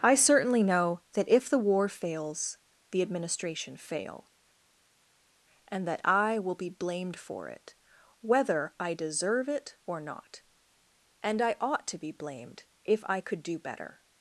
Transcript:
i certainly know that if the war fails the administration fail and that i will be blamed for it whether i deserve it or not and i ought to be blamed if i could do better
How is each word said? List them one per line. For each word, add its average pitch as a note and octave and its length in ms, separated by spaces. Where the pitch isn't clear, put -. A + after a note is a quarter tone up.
i B3+ 120
certainly B3+ 480
know F3 380
that G3+ 160
if B3+ 180
the C#4 120
war G3+ 280
fails D#3+ 680
the F#3 120
administration E3+ 760
fail - 540
and F#3+ 180
that E3 160
i G#3 360
will F#3 160
be F3+ 160
blamed F3+ 460
for E2 320
it - 260
whether G#3+ 580
i F3 160
deserve F3 520
it - 380
or E3+ 160
not - 400
and G#3+ 200
i A#3 200
ought C#4 280
to E3+ 100
be D#3 120
blamed C#3 540
if A3 240
i F#3+ 140
could F3 220
do E3 160
better - 420